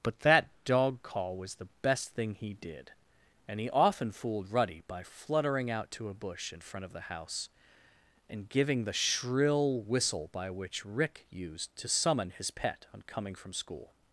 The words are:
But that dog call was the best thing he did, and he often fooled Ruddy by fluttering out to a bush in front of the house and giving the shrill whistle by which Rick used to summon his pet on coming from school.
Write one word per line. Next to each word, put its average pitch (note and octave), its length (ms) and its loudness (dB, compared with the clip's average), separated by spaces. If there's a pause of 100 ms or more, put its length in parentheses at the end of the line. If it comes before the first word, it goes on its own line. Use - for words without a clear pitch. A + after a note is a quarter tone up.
But - 180 -2
that D#3 280 8 (160)
dog C3 380 4
call F#2 340 -4
was F#2 180 -8
the F#2 120 -12 (140)
best C3+ 320 2
thing A2 220 -2
he G#2 180 -8
did, D#2 380 -10 (560)
and G#2 120 -4
he A#2 100 -2
often C#3+ 420 4
fooled G#2 400 -4
Ruddy G2 360 2
by F2+ 160 -8
fluttering C#3+ 680 0
out A2 220 -2
to A2 180 -6
a G2+ 40 -6
bush F#2+ 380 -8
in E2+ 100 -14
front F#2+ 240 -10
of E2 80 -14
the E2+ 80 -10
house - 480 -8 (800)
and G#2 200 -8
giving C3+ 360 2
the G2+ 80 -2
shrill C#3 880 4
whistle G#2+ 520 0
by F#2+ 200 -4
which F#2 340 -6
Rick A#2 460 -2
used E2 460 -8
to - 120 -8
summon A#2 420 2
his - 200 -6
pet - 420 -4
on G2+ 140 -16
coming G2+ 280 -6
from F#2+ 180 -14
school. - 400 -10 (200)